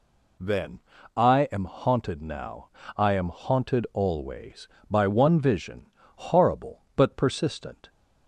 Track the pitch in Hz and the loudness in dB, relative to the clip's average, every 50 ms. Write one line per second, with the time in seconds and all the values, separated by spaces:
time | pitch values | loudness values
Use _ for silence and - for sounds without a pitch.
0 | _ _ _ _ _ _ _ _ 92 95 101 95 82 82 90 90 _ _ - - | _ _ _ _ _ _ _ _ -4 -2 -2 -2 -2 -6 -12 -18 _ _ -20 -20
1 | - - _ 113 117 123 131 139 147 - - 98 95 90 - - - 127 127 123 | -20 -8 _ 4 4 6 6 4 2 0 -2 -6 -6 -6 -10 -4 0 0 0 0
2 | - - 85 76 82 78 73 69 64 113 110 113 - _ _ - - - - - | -2 -6 -8 -8 -8 -8 -8 -8 -8 -10 -12 -16 -20 _ _ -20 -20 -12 -2 0
3 | 104 101 98 95 90 85 - - - - 131 131 120 - 135 123 110 - - 104 | 2 2 2 0 -2 -4 -6 -8 -2 0 0 0 0 0 -2 -2 -2 -2 -2 -2
4 | 98 92 85 76 67 67 64 - 113 - - - - _ _ _ - _ - 107 | 0 0 -2 -4 -6 -8 -10 -12 -14 -18 -20 -20 -20 _ _ _ -8 _ 0 2
5 | 101 98 101 110 135 156 170 160 131 139 107 - - - 60 60 - _ _ _ | 2 4 4 4 4 6 4 4 4 2 0 0 -4 -10 -16 -18 -20 _ _ _
6 | _ _ _ - - - - 175 175 113 - - - - - _ _ _ _ - | _ _ _ -18 -6 0 2 4 4 4 0 -2 -10 -16 -16 _ _ _ _ 2
7 | 135 123 _ - 143 131 - - - 147 - - - - - _ - - _ _ | 2 2 _ -2 -2 -2 0 -2 -6 -6 -6 -8 -16 -16 -18 _ -20 -20 _ _
8 | _ _ _ _ _ | _ _ _ _ _